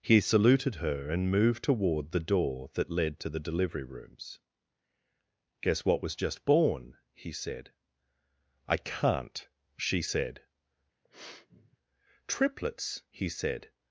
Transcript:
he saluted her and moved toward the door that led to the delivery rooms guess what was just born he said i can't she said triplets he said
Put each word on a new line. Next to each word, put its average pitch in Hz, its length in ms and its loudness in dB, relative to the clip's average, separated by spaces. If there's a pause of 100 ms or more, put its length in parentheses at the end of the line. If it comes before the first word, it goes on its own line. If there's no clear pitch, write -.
he 113 180 8
saluted 113 560 4
her 73 340 -2
and 90 200 2
moved 110 340 4
toward 87 480 0
the 90 80 0
door 76 540 0
that 76 160 -2
led 80 300 -2
to - 100 -6
the 78 100 -4
delivery 82 440 -2
rooms 62 560 -16 (1200)
guess 85 240 0
what 87 160 2
was 82 140 -6
just - 320 -6
born 107 500 2 (160)
he - 200 -12
said 64 400 -10 (960)
i 85 120 2
can't - 720 -2 (260)
she - 260 -2
said 67 420 -4 (1800)
triplets - 840 -4
he 92 180 -4
said 67 420 -6 (200)